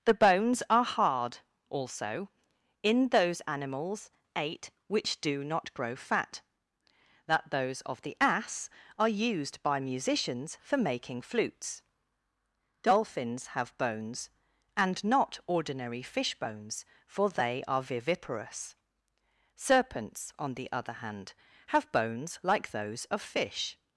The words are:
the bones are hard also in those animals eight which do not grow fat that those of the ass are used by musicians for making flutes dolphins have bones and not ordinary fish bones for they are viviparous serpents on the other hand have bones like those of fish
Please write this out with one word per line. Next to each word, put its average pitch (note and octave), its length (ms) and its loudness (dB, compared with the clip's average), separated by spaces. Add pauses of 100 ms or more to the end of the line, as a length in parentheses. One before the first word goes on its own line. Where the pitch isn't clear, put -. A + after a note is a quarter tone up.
the A#3 100 6
bones G#3+ 520 6
are A#3 160 6
hard C3 560 2 (300)
also C3 600 -4 (520)
in B3 280 4
those F3 320 4
animals C#3+ 680 -6 (260)
eight D#3+ 360 -4 (160)
which - 340 -2
do C#3+ 220 0
not D3+ 320 -4
grow A#2+ 200 -4
fat - 460 -2 (840)
that D#3 240 0
those C3 320 -2
of - 180 -8
the - 180 -10
ass A3+ 520 0 (280)
are A3 120 4
used G3+ 520 -2
by C#3+ 160 2
musicians C3+ 840 -2
for - 160 0
making B2+ 420 -2
flutes - 600 -4 (1000)
dolphins D3 640 2
have - 320 -4
bones A2 500 -4 (460)
and F#3 280 0
not A#3+ 440 2
ordinary C3 560 -2
fish - 340 -4
bones G#2+ 480 -8 (220)
for G3+ 220 2
they B2+ 380 0
are C3+ 140 0
viviparous C3 960 -4 (800)
serpents - 840 0
on C#3 160 -4
the B2+ 180 -8
other A#2+ 220 -4
hand G#2+ 400 -10 (340)
have - 240 0
bones A#2 520 0
like G3+ 260 0
those G#2+ 360 -6
of G#3 140 -4
fish - 600 -4 (160)